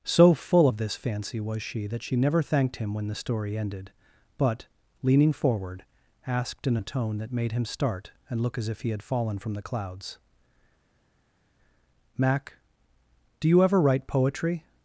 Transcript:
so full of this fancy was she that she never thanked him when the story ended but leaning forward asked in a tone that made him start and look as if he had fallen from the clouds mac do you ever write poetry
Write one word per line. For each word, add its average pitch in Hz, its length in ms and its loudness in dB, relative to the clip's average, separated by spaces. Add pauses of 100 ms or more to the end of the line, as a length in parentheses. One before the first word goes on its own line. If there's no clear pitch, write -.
so 175 300 8
full 160 340 4
of 120 120 4
this 107 180 -4
fancy 107 460 -6
was 110 200 -4
she 104 260 -6
that 113 160 -6
she - 140 -4
never 147 260 2
thanked 135 340 0
him 104 180 -4
when 104 120 -4
the 104 80 -4
story 107 420 -4
ended 98 340 -6 (460)
but 120 300 -2 (360)
leaning 143 300 4
forward 95 500 -2 (420)
asked 123 440 -4
in 120 80 2
a 113 60 -2
tone 110 360 -4
that 113 160 -8
made 117 200 -2
him 120 120 -2
start 104 460 -4 (180)
and 117 140 -2
look 123 160 -4
as 110 100 -4
if 113 140 -8
he 120 60 -2
had 107 120 -4
fallen 113 380 -4
from 107 160 -6
the 101 80 -8
clouds 95 560 -10 (2000)
mac 131 360 0 (880)
do 160 80 2
you 175 140 8
ever 185 160 4
write 135 280 2
poetry 143 580 -2 (200)